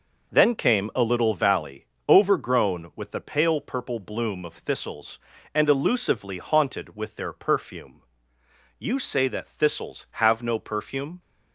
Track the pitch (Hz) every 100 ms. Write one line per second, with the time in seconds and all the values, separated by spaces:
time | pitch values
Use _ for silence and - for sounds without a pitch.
0 | _ _ _ 107 233 226 131 104 104 131
1 | 113 117 113 95 104 92 76 69 _ _
2 | - 180 190 180 120 127 104 87 82 -
3 | 104 104 - 143 165 156 - 127 120 117
4 | 92 107 113 95 87 - - 135 110 76
5 | - - _ - - 156 151 139 165 240
6 | - 120 98 92 - 156 143 - 80 98
7 | 107 - 90 - - 147 - - - 65
8 | _ _ _ _ _ _ _ _ 135 262
9 | - 139 131 101 - _ 151 - 80 65
10 | - - 110 113 120 113 - 107 - 135
11 | 143 175 _ _ _